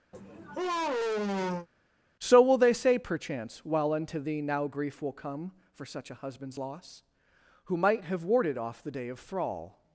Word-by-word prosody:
So 245 0 +10
will 260 +1 +7
they 245 -1 +7
say 245 +1 +4
perchance; 140 - -7
while 155 -1 +1
unto 160 +1 -3
thee 150 +1 -4
Now 145 0 -1
grief 145 0 -6
will 140 -3 -4
come, 150 +6 -9 0.2
for 140 - -14
such 135 0 -12
a - - -11
husband's 135 +1 -12
loss, 140 +5 -11 0.6
Who 180 - -1
might 200 +2 +3
have 180 -1 -4
warded 195 - +2
off 115 0 -7
the 150 - -9
day 125 -3 -7
of 125 -1 -11
thrall. - - -7
150 Hz, 155 wpm, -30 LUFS, 135-180 Hz, 0.6 s, So